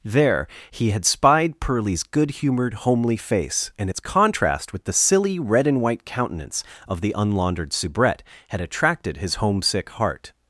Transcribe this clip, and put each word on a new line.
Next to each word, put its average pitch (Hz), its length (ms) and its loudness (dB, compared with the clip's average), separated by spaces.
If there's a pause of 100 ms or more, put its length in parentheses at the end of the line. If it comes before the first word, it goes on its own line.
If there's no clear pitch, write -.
There 110 440 2 (240)
he 113 200 0
had 101 140 -2
spied 160 540 4
Pearlie's 107 440 -2
good 151 280 0
humored, 123 440 0
homely 117 440 2
face, - 640 -2
and 98 100 -2
its 92 120 -6
contrast 185 760 0
with 95 100 -8
the - 100 -4
silly, 190 460 2
red 123 280 2
and 135 120 2
white 117 260 0
countenance - 580 -6 (240)
of 87 140 -4
the 101 140 -2
unlaundered 90 560 0
soubrette 98 500 0 (280)
had 98 100 -6
attracted 90 580 -2
his 92 180 -4
homesick 101 540 0
heart. 90 440 -4 (160)